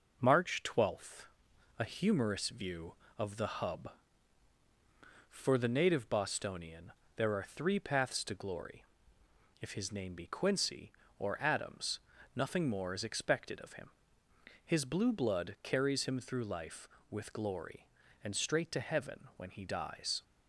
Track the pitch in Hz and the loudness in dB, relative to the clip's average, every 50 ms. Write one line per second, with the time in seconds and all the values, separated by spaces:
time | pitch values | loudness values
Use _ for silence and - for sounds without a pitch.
0 | _ _ _ - - 127 143 170 175 - - - - - - - 110 87 85 - | _ _ _ 4 8 8 8 8 6 2 -4 -4 -4 0 4 4 4 4 4 -2
1 | - - - - - - - _ _ _ - - - - - - 117 - - - | -10 -16 -16 -16 -18 -18 -20 _ _ _ -20 -20 -20 -20 -4 -4 -4 -4 -2 0
2 | 175 208 220 147 117 107 101 92 - - 120 123 104 90 87 82 82 - - _ | 2 4 4 4 4 2 0 -2 -4 -6 -4 -4 -6 -6 -4 -6 -8 -12 -14 _
3 | - - - - 107 104 101 110 107 101 - - 117 92 90 90 - - - - | -20 -18 -4 -2 -2 -2 0 -2 -2 -2 0 -2 -2 -2 -2 -4 -8 -14 -16 -16
4 | _ _ _ _ _ _ _ _ _ _ _ _ _ _ _ _ _ _ _ _ | _ _ _ _ _ _ _ _ _ _ _ _ _ _ _ _ _ _ _ _
5 | - - - - - _ - - - 139 131 123 120 117 120 135 170 185 175 139 | -20 -20 -20 -20 -20 _ -20 -2 4 4 4 6 4 2 4 4 6 6 4 2
6 | 110 - 117 107 98 - - - - 104 95 87 82 80 80 82 87 - - _ | 2 2 2 2 2 0 -2 -4 -4 -4 -4 -6 -8 -10 -12 -14 -16 -18 -20 _
7 | _ _ _ - 113 110 104 98 92 - - - 143 185 202 196 - - 143 135 | _ _ _ 0 2 2 2 0 -2 -6 -8 -2 0 2 2 0 0 2 2 2
8 | 131 - - - - - 104 - - 98 90 82 - - - - - _ _ _ | 2 2 -2 -4 -4 -4 -6 -6 -4 -4 -4 -4 -6 -10 -14 -18 -20 _ _ _
9 | _ - _ _ - _ _ _ - _ _ - - - - 110 98 92 98 101 | _ -20 _ _ -20 _ _ _ -20 _ _ -12 -10 -8 -6 -6 -6 -4 -4 -4
10 | 95 92 90 87 87 - - - - 196 202 175 - - - - - - - _ | -6 -6 -8 -10 -8 -10 -4 2 2 2 4 2 0 -2 -4 -8 -14 -18 -20 _
11 | - - _ _ - - 95 - 131 151 147 - - - - - - - - - | -20 -20 _ _ -2 -2 0 2 2 2 2 2 -2 -6 -10 -8 -6 -6 -6 -6
12 | _ _ - - - - _ 123 135 - - 185 170 135 104 95 92 90 92 98 | _ _ -20 -20 -20 -8 _ -2 -2 0 0 0 2 2 0 0 -2 -2 -2 -4
13 | 110 110 - - - - 143 - - - - - - - - - - - _ _ | -4 -4 -4 -4 2 2 2 2 2 -10 -10 -10 -10 -14 -14 -16 -16 -16 _ _
14 | _ _ _ _ _ _ _ _ _ - - - _ - 170 160 135 127 156 180 | _ _ _ _ _ _ _ _ _ -20 -20 -20 _ 2 2 2 2 2 2 4
15 | 226 254 226 180 135 110 98 87 85 95 104 _ - - - 131 135 139 139 127 | 4 4 4 4 2 2 2 2 0 -4 -8 _ -2 0 2 2 4 2 2 0
16 | - - 131 127 - - 127 127 117 101 95 85 82 78 - - - - - - | 0 -2 -2 -4 -4 -4 -4 -2 -2 -2 -4 -4 -6 -8 -12 -14 -16 -18 -20 -20
17 | _ _ 104 104 98 - - 117 107 104 92 87 80 - - - - _ _ _ | _ _ -6 -6 -6 -4 -4 -2 0 0 0 -2 -6 -8 -12 -16 -20 _ _ _
18 | _ - - _ - 104 101 - - - 151 160 170 - - 143 - - 165 147 | _ -20 -20 _ -8 -4 -2 -2 0 2 2 0 0 0 -4 -4 -2 0 -2 -2
19 | - - - - - - - - 90 92 - - 95 90 98 87 78 73 - - | -2 -2 -12 -12 -16 -20 -12 -12 -12 -10 -8 -10 -6 -4 -4 -4 -4 -6 -8 -8
20 | - - - - - _ _ _ _ | -4 -4 -4 -4 -6 _ _ _ _